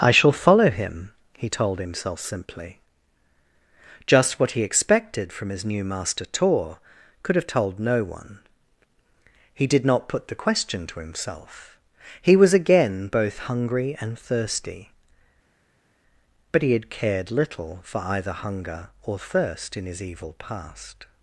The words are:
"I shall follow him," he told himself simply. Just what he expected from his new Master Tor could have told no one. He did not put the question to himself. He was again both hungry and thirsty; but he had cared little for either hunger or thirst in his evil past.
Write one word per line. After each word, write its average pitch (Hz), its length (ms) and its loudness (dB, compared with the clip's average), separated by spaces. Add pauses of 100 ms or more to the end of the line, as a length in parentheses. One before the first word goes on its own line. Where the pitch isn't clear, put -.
"I 123 60 6
shall 143 220 6
follow 190 400 6
him," 90 420 -8 (180)
he - 160 -8
told 98 300 -2
himself 90 420 -6
simply. 87 640 -12 (1300)
Just - 320 6
what 127 120 2
he 117 120 -2
expected 117 680 0
from - 180 -8
his 98 140 -8
new 104 200 -2
Master 95 420 -4
Tor 107 540 0 (420)
could 185 140 0
have 170 100 2
told 98 340 -2
no 117 240 0
one. 82 360 -12 (1120)
He 135 140 0
did 131 180 2
not 127 240 2
put - 180 -6
the - 140 -10
question 104 460 -2
to - 120 -14
himself. - 760 -14 (420)
He 180 160 8
was 190 160 8
again 151 580 4
both 107 380 -2
hungry 127 540 -2
and 113 160 -6
thirsty; 107 760 -6 (1500)
but 160 120 2
he 135 100 2
had 113 160 0
cared 95 420 -4
little 90 520 -4
for - 180 -6
either 95 320 -4
hunger 90 560 -8 (140)
or 104 160 -6
thirst - 580 -6
in 101 80 -8
his 90 160 -10
evil 85 380 -12
past. - 680 -14 (180)